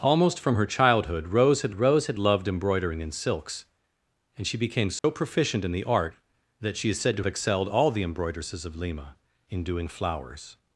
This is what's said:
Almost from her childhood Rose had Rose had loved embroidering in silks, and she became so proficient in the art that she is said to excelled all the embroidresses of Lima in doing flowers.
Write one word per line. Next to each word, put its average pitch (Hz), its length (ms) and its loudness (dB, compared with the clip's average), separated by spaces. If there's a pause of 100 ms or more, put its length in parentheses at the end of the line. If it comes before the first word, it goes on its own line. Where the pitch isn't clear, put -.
Almost 160 380 4
from 131 160 2
her 104 100 4
childhood 98 600 2
Rose 127 340 4
had 104 140 -4
Rose 135 320 4
had 104 140 -4
loved 101 280 2
embroidering 90 540 0
in 80 100 -6
silks, - 540 -6 (720)
and 101 100 -6
she 117 120 -4
became 113 320 0
so - 180 -2
proficient 143 560 -2
in 90 60 -2
the 90 140 -2
art 92 300 0 (460)
that 107 160 -4
she 110 140 0
is 92 100 -2
said 117 160 0
to 101 80 -4
excelled 95 420 0
all 127 240 2
the 104 120 -2
embroidresses 85 600 -6
of 82 140 -10
Lima 78 380 -8 (340)
in 92 140 -4
doing 85 260 -4
flowers. 73 680 -8 (200)